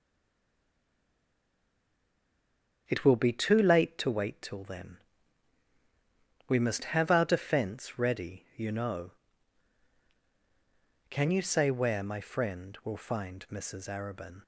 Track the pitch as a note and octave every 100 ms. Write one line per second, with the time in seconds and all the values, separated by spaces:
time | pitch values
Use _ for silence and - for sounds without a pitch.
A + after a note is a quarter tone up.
0 | _ _ _ _ _ _ _ _ _ _
1 | _ _ _ _ _ _ _ _ _ _
2 | _ _ _ _ _ _ _ _ _ C3+
3 | C#3+ A#2+ B2 - - A3 G3 E3+ E3 -
4 | - G#2+ G#2 - - G2+ G2 F2+ F2+ F2
5 | _ _ _ _ _ _ _ _ _ _
6 | _ _ _ _ - B2+ A#2 - - D#3+
7 | D#3+ E3+ E3 E3 - D3+ G2 A#2 - -
8 | A#2+ A2+ F2 F#2 _ - A2 A2 A#2+ F2+
9 | F2 _ _ _ _ _ _ _ _ _
10 | _ _ _ _ _ _ _ _ _ _
11 | _ - D3 F#3+ F3+ E3 C#3+ B2+ B2 G#2
12 | G2 G#2 - - A2+ F2+ F#2+ F#2+ A2+ G#2
13 | - A2+ F#2 F#2 - G#2 - G2 F#2 G2+
14 | G2+ F#2+ F2 F#2